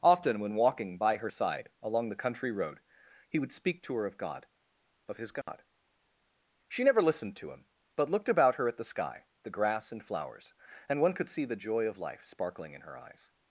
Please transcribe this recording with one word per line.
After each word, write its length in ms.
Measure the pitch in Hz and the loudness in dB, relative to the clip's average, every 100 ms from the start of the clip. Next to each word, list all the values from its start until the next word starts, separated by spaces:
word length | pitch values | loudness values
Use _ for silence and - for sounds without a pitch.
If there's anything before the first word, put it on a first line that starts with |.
Often, 360 | 170 175 151 107 | 8 6 4 0
when 160 | 104 | -2
walking 420 | 107 123 131 98 90 | 4 4 4 -8 0
by 200 | 107 107 | 0 2
her 120 | 107 | -4
side, 440 | - 95 73 - _ | -2 -2 -2 -8 _
along 260 | 110 113 117 | -2 -2 -2
the 60 | |
country 380 | 101 127 117 127 | -4 -4 -4 -4
road, 260 | 101 78 - _ _ - - _ | -2 -4 -6 _ _ -20 -20 _
he 100 | 160 | -2
would 120 | 131 | -2
speak 320 | - 185 175 | -2 -4 -4
to 120 | - | -6
her 100 | 120 | -4
of 120 | 101 - | -4 -4
God, 300 | 92 65 - _ _ _ _ _ - | -8 -8 -14 _ _ _ _ _ -12
of 80 | 127 | -10
his 160 | 113 | -8
God. 300 | - - - _ _ _ _ _ _ _ _ _ _ _ | -8 -10 -14 _ _ _ _ _ _ _ _ _ _ _
She 160 | - | 4
never 160 | 262 226 | 6 8
listened 340 | 165 151 104 95 | 6 4 -6 -10
to 140 | 73 | -12
him, 140 | 67 _ _ _ | -14 _ _ _
but 140 | - 143 | -2 0
looked 200 | 202 208 | 2 2
about 280 | 175 131 - | 6 6 6
her 120 | 120 | -2
at 80 | - | -2
the 80 | |
sky, 400 | 113 - 76 - _ _ | -8 -4 -6 -6 _ _
the 100 | 110 | -10
grass 400 | 98 107 110 - | 0 0 0 -6
and 120 | 113 | -14
flowers, 500 | - 90 71 55 - _ - - - | -6 -6 -6 -10 -20 _ -20 -20 -4
and 140 | 143 | 2
one 120 | 170 | 2
could 160 | 185 - | 2 -4
see 160 | - | -4
the 100 | 131 | -4
joy 320 | 107 107 113 110 | -4 -2 0 0
of 100 | 95 | -4
life 260 | 80 64 | -8 -8
sparkling 520 | - - 90 92 80 | -16 -6 -6 -6 -12
in 60 | 71 | -14
her 160 | 76 65 | -16 -16
eyes. 340 | 64 - - _ _ | -16 -20 -20 _ _